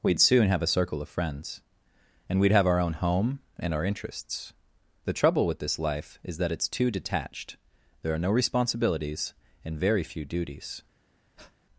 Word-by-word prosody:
We'd 90 - +2
soon 125 -4 +8
have 95 -3 +2
a 85 - +3
circle 90 -5 0
of - - -14
friends. 80 -4 -5 0.7
And 95 +1 +1
we'd 100 0 +5
have 100 -3 +7
our 90 -1 +4
own 85 -2 0
home 95 - 0 0.2
and 90 - -2
our 75 +1 -1
interests. 100 +1 -5 0.5
The - - -1
trouble - - +4
with - - -2
this - - -1
life 75 -1 -4
is 85 - -7
that 85 -1 -1
it's 85 - 0
too 125 -1 +1
detached; 100 -5 -5 0.4
there 80 0 -1
are 85 +3 -2
no 95 - +2
responsibilities 115 -10 +1 0.3
and 80 -1 -6
very 95 +3 +2
few 80 -2 -8
duties. 75 -2 -6
90 Hz, 175 wpm, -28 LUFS, 80-100 Hz, 0.7 s, soon